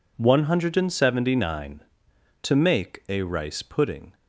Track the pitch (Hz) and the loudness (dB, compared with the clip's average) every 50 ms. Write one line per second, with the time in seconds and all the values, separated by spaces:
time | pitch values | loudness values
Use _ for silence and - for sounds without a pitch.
0 | _ _ _ - 113 117 131 147 151 147 170 175 165 170 160 190 185 185 - - | _ _ _ 2 4 6 6 6 4 2 0 0 0 0 0 0 -2 0 0 2
1 | 139 127 120 127 123 127 131 127 98 82 80 76 71 71 73 76 _ _ _ _ | 2 2 2 2 0 0 0 0 0 -2 -2 -6 -8 -10 -14 -18 _ _ _ _
2 | _ _ _ _ _ _ _ _ - - 139 139 160 185 160 107 87 - - - | _ _ _ _ _ _ _ _ -2 0 2 4 4 4 2 0 -2 -6 -12 -20
3 | _ - 98 98 95 87 87 82 76 76 - - - _ - - 147 113 80 69 | _ -6 -4 -4 -4 -2 -4 -4 -6 -6 -10 -12 -14 _ -2 -2 -2 -2 -2 -12
4 | - - _ _ _ | -14 -20 _ _ _